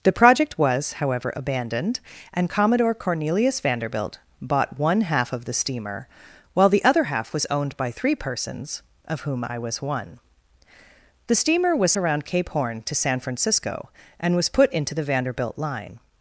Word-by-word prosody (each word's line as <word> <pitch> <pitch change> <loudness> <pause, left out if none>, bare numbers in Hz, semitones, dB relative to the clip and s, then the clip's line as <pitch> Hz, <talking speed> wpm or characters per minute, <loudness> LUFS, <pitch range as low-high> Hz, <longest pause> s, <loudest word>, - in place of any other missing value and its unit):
The 190 - +6
project 255 +8 +6
was, 140 -2 +1
however, 130 -4 -2
abandoned, 135 - -3 0.3
and 180 0 0
Commodore 230 +4 +3
Cornelius 190 - 0
Vanderbilt 115 -2 -3 0.2
bought - - -1
one 170 +9 +3
half 145 - 0
of 120 -2 -6
the 125 - -7
steamer, 110 -7 -3 0.5
while 195 +2 +7
the 205 0 +3
other 290 +5 +6
half 110 - -4
was 155 - 0
owned 145 -1 -2
by 130 -3 -3
three 270 - 0
persons, - - -6 0.3
of 160 -4 -5
whom 130 -5 -4
I 120 0 -6
was 115 -1 -5
one. 140 -7 -6 1.1
The 235 - +4
steamer 340 - +3
was 180 - +4
around 155 -6 0
Cape 180 +1 -2
Horn 120 -7 -3
to 150 - -5
San 130 -3 +1
Francisco, 130 - -1 0.3
and 175 +1 +1
was 175 -2 +2
put 275 -1 +5
into 150 -3 -2
the 160 - -2
Vanderbilt 130 -5 -2
line. 140 -8 -6
150 Hz, 165 wpm, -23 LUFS, 125-200 Hz, 1.1 s, while